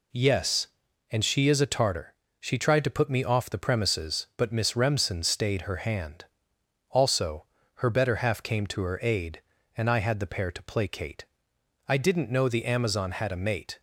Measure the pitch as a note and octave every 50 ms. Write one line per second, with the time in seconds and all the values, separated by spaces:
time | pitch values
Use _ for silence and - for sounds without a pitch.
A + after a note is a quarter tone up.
0 | _ _ - B2 B2+ C#3 B2+ F#2+ F2 - - - - _ _ _ _ _ _ _
1 | _ _ - A2 A2 - - C#3+ C#3 C#3+ D3 C3+ C#3+ - - - A#2 G2+ F2+ E2
2 | - - _ _ _ _ _ _ - - C3 B2 - - D3+ D3+ C#3+ - - -
3 | D3+ C#3+ C3+ B2+ B2+ - A#2+ B2+ - - - G#2 - - B2+ A2+ G2+ - - -
4 | D#2+ D#2 - - - _ _ - B2 G#2 A2+ A2+ G#2 - - A#2+ B2 C#3+ D3 B2
5 | - - G2 E2+ E2+ - - - A2+ G#2 G2+ F2+ - - F#2 E2 - A2+ A2 G2
6 | E2 D2+ D#2 - - _ _ _ _ _ _ _ _ _ _ _ _ _ - B2+
7 | C3+ B2+ - - G2+ E2 D#2 D#2+ _ _ _ _ _ _ _ - - B2 G#2 B2+
8 | A#2+ B2 A2 F#2+ B2 A#2+ G#2+ - - - A#2 G#2+ G2+ F#2+ - - F#2+ F2+ F#2 -
9 | - A#2 A2+ G2 E2+ E2 D#2+ - _ _ _ _ _ _ _ - A2 A#2 A#2+ A#2
10 | F#2+ A2+ A2 G2+ G2+ - - - G2 F2 - - - - - A#2 G#2 F#2 - -
11 | E2+ C#2+ - - - _ _ _ _ _ _ _ _ _ _ _ _ - C3+ C#3
12 | B2+ F#3+ F#3 F3 C#3 G#2 B2 C3 C3+ C3 A2+ A2+ A2 A#2+ B2 B2 A#2+ A2 G2 G#2+
13 | F#2+ F#2 F2+ - A2+ G2+ F#2 F2 F#2 A2 G#2 E2+ - - - _